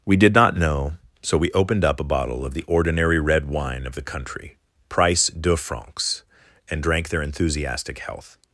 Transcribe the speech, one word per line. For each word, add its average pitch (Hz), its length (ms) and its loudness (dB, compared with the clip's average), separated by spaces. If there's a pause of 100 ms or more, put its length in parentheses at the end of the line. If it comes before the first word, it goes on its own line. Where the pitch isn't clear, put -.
We 98 140 4
did 104 160 8
not 117 240 6
know, 76 360 0 (280)
so - 160 -2
we 78 140 0
opened 95 340 2
up 73 160 0
a 73 40 -2
bottle 67 420 -4
of 65 80 -6
the - 100 -6
ordinary 82 560 2
red 76 260 2
wine 67 400 -6
of 67 80 -12
the 71 80 -10
country, - 540 -12 (320)
price 90 400 2
deux 82 300 0
francs, - 640 -8 (480)
and 76 120 -4
drank 82 280 0
their 80 120 -2
enthusiastic 73 760 -4
health. - 400 -14 (160)